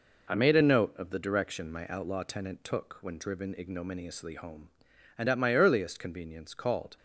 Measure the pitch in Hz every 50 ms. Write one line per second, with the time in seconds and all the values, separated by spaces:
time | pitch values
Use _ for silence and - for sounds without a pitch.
0 | _ _ _ _ _ - 101 101 120 147 156 160 151 143 139 120 104 - - -
1 | 90 85 92 92 82 98 101 101 92 - - - 85 78 80 82 85 - 90 98
2 | 85 85 95 95 87 - - 104 98 95 92 - _ - - 107 - _ - -
3 | - 92 85 82 - 101 98 85 98 95 95 - 90 87 95 90 87 92 95 90
4 | 87 85 - - - 82 78 - - 85 78 78 78 - _ _ _ _ _ _
5 | _ - _ - 117 127 131 123 127 120 120 139 185 196 139 104 90 82 - -
6 | - 92 82 90 85 80 80 82 78 - - - - 123 113 90 - - - _